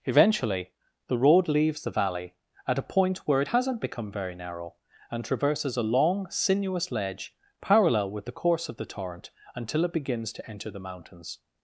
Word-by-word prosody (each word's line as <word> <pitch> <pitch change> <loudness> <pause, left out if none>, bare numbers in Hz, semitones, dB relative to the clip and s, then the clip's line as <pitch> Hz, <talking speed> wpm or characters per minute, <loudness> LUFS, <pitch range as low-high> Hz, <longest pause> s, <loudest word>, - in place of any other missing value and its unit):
Eventually 105 - +4 0.4
the - - 0
road 155 +9 +7
leaves 150 0 +2
the - - -3
valley, 90 -2 -2 0.3
at 130 0 +1
a - - -3
point 185 -1 +1
where 140 -2 +4
it 140 - -2
hasn't 245 0 +1
become 105 -4 -5
very 95 -3 -5
narrow, 85 -1 -9 0.4
and 115 0 -4
traverses 145 -3 0
a 120 - +1
long 160 - +2
sinuous 190 -3 0
ledge, 95 -2 -4 0.3
parallel 165 - +4
with 105 0 -7
the 125 - -6
course 170 +2 0
of - - -8
the - - -5
torrent, 90 -3 -8 0.2
until 120 +8 -1
it 175 - 0
begins 125 - -3
to - - -12
enter 105 -2 -8
the 100 - -10
mountains. 90 -2 -11
125 Hz, 180 wpm, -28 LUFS, -, 0.4 s, road